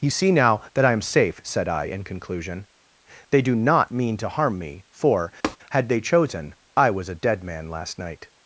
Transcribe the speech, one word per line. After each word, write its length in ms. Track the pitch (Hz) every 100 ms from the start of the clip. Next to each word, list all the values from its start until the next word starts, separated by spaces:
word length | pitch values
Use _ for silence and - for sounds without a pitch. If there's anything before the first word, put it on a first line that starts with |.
"You 60 | 143
see 240 | - 190
now 300 | 170 123 107 - -
that 100 | 131
I 80 |
am 80 | 113
safe," 400 | - 151 98 -
said 240 | - 107 87
I, 160 | 78
in 220 | 73 95 95
conclusion. 600 | 92 - 90 82 87 104 _ _ _ _ - _
"They 100 | 143
do 120 | 131
not 380 | 117 120 160 -
mean 260 | 123 120 107
to 100 | 101
harm 280 | 135 147 92
me; 280 | 80 80 _
for, 400 | - 151 98 85 - - - -
had 200 | 139 117
they 120 | 117
chosen, 540 | - 170 151 87 73 - _
I 140 | - 131
was 180 | 95 92
a 140 | 87
dead 220 | 120 104
man 260 | 90 80 80
last 300 | 82 85 -
night." 320 | 87 76 - _